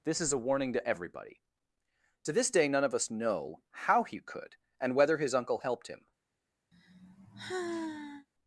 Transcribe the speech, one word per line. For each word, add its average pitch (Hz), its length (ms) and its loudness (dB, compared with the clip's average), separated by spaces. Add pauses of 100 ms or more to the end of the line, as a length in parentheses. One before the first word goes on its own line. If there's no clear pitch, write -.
This 160 180 -2
is 147 120 0
a 139 40 0
warning 131 360 0
to 117 140 0
everybody." 82 540 -6 (800)
To 151 100 -4
this 247 160 2
day 160 180 6
none 139 160 4
of 127 120 2
us - 160 -2
know 101 580 -2
how - 340 2
he - 160 -8
could, - 360 -14 (240)
and 127 160 0
whether 143 220 6
his 135 180 0
uncle 120 240 0
helped 123 300 -4
him. - 180 -16 (2500)